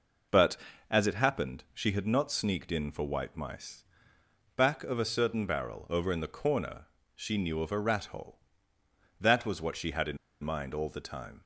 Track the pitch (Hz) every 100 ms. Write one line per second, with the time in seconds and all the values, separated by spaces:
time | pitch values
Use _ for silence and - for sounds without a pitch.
0 | _ _ _ 98 85 - - - _ 110
1 | 101 95 135 135 67 65 - - 110 98
2 | 98 123 147 - 107 87 - 82 73 -
3 | 73 69 67 80 71 - - - _ _
4 | _ _ _ _ _ - 131 151 143 120
5 | 107 - 117 113 95 73 60 53 - 87
6 | 90 85 78 - 147 135 73 - - _
7 | _ - - 107 85 78 80 104 104 107
8 | - - - - _ _ _ _ _ _
9 | _ _ 107 123 110 82 80 - 82 80
10 | 73 71 _ _ 76 78 69 76 76 71
11 | - 69 55 55